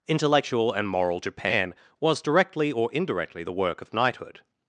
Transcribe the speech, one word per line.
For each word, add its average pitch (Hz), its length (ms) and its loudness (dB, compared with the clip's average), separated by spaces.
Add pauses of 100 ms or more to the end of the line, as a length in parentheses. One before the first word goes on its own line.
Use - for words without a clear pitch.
Intellectual 143 640 2
and 104 140 -2
moral 90 320 0
Japan 95 540 -2 (260)
was 156 220 0
directly 151 500 2
or 117 200 0
indirectly 104 520 -4
the 87 100 -6
work 90 300 -2
of - 120 -16
Knighthood. 117 460 -2 (300)